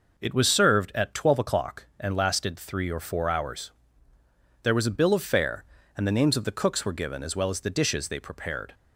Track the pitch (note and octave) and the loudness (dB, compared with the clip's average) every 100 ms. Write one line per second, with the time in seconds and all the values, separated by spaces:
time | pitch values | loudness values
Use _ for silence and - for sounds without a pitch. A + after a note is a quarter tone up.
0 | _ _ - B2 B2 - F#3+ G#2 F#2 - | _ _ -2 2 2 6 6 6 2 -4
1 | G2+ - D#3 B2+ - F#2 B1+ - - _ | -4 0 2 2 2 -2 -2 -12 -20 _
2 | G2+ F#2+ F#2+ - F#2+ E2 - G2 F2+ E2+ | -4 0 0 0 -4 -8 -6 -4 -2 -4
3 | - F2 E2 E2 D2 - - _ _ _ | -4 -2 0 -2 -4 -10 -14 _ _ _
4 | _ _ _ _ _ _ A#2 A2+ A2+ F#2+ | _ _ _ _ _ _ 0 2 2 2
5 | E3+ G3+ - G#2 C#2+ A#1 _ - _ - | 2 2 2 2 2 -4 _ -20 _ -2
6 | G2+ G#2+ D3 C3+ G#2+ - G3 - G#2 F2 | 0 4 4 2 -4 -2 -2 0 -6 -4
7 | D#2 C2+ D2+ F#2+ F#2+ F#2 G2+ A#2+ D3+ D#2 | -6 -6 -6 -2 -2 -2 -2 0 0 -2
8 | - C#2+ - - - C2+ G#1 - _ | -6 -10 -10 -10 -8 -8 -10 -18 _